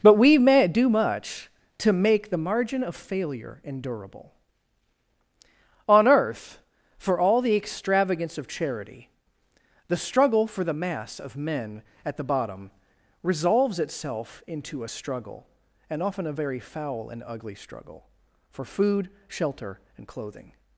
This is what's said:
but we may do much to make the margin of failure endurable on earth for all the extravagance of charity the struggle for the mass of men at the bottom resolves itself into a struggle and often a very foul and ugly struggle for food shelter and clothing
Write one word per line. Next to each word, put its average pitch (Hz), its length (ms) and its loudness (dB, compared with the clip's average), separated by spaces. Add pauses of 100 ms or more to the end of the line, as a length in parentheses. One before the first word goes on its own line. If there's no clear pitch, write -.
but 214 120 12
we 277 220 8
may 262 300 6
do 240 220 2
much 175 600 -2 (300)
to 214 140 4
make 208 360 2
the 180 80 -2
margin 226 460 -2
of 170 120 -6
failure 139 680 -8
endurable 127 720 -10 (1500)
on 214 200 8
earth 147 520 2 (380)
for 180 220 -2
all 202 220 4
the 233 140 2
extravagance 190 800 -2
of 143 100 -10
charity 117 600 -8 (760)
the 175 100 0
struggle 226 500 2
for 196 160 -6
the 165 100 -2
mass 151 460 -8
of 131 160 -14
men 131 460 -8 (240)
at 147 120 -8
the 151 60 -8
bottom 107 480 -4 (520)
resolves 180 560 0
itself 135 680 -8
into 147 360 -8
a 113 60 -10
struggle 110 600 -10 (420)
and 156 140 -4
often 190 240 -4
a 151 60 -4
very 139 280 -4
foul 131 480 -8
and 117 180 -12
ugly 110 280 -10
struggle - 500 -18 (460)
for 131 140 -10
food 202 440 0 (180)
shelter 127 540 -6 (160)
and 110 100 -18
clothing - 460 -14 (240)